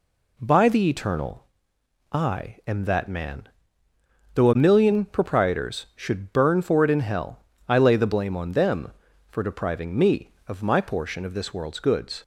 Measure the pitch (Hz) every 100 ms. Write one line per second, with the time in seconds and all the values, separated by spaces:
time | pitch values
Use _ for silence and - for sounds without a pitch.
0 | _ _ _ _ 117 160 233 220 185 143
1 | 107 82 65 - _ _ _ _ _ _
2 | _ 147 156 92 - - - 101 98 90
3 | - 90 76 69 - _ _ _ _ _
4 | _ _ _ - 123 117 160 208 214 208
5 | 196 - - 127 92 87 62 - - _
6 | - 98 98 131 143 180 180 156 151 151
7 | 110 98 - - _ _ - 123 131 117
8 | 107 104 98 90 87 110 190 95 64 -
9 | _ _ _ - 101 - 92 80 85 101
10 | 196 143 - _ - 98 107 151 196 90
11 | 78 - 92 95 - 95 78 - 143 90
12 | - -